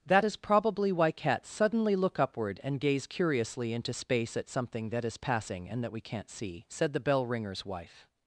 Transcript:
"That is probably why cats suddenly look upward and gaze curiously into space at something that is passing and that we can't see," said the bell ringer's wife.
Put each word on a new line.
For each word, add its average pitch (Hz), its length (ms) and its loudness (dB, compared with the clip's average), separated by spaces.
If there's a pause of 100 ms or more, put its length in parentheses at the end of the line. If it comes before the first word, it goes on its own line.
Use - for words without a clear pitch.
"That 196 220 6
is 214 140 -2
probably 202 560 2
why 165 180 4
cats - 380 0
suddenly 214 480 2
look 185 220 2
upward 110 440 0
and 139 160 -2
gaze 139 260 2
curiously 123 680 -2
into 120 200 -4
space 117 460 -2
at - 100 -6
something 113 420 -4
that 117 140 -2
is 113 140 -4
passing 104 500 -4
and 120 140 -6
that 110 100 -4
we 113 100 -8
can't - 280 -8
see," 87 380 -10
said 156 260 -2
the 143 60 -2
bell 131 260 2
ringer's 110 400 -4
wife. 90 420 -10 (180)